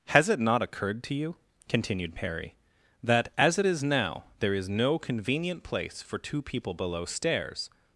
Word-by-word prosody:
Has 145 Hz, +8 st, +8 dB
it 225 Hz, -, +4 dB
not 115 Hz, +1 st, +4 dB
occurred 105 Hz, +2 st, -3 dB
to 140 Hz, -, -4 dB
you," 155 Hz, +4 st, -3 dB, 0.3 s
continued 100 Hz, -8 st, -1 dB
Perry," -, -, -6 dB, 0.5 s
that 120 Hz, 0 st, +4 dB
as 170 Hz, -, +6 dB
it 200 Hz, -, +4 dB
is 175 Hz, -7 st, +2 dB
now 140 Hz, -4 st, +1 dB
there 100 Hz, -3 st, +1 dB
is 95 Hz, -1 st, -3 dB
no 125 Hz, +10 st, +3 dB
convenient 145 Hz, -, -2 dB
place -, -, -5 dB
for -, -, -6 dB
two 145 Hz, -1 st, -5 dB
people 125 Hz, -8 st, -5 dB
below 85 Hz, 0 st, -4 dB
stairs -, -, -1 dB
120 Hz, 175 wpm, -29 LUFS, 100-145 Hz, 0.5 s, Has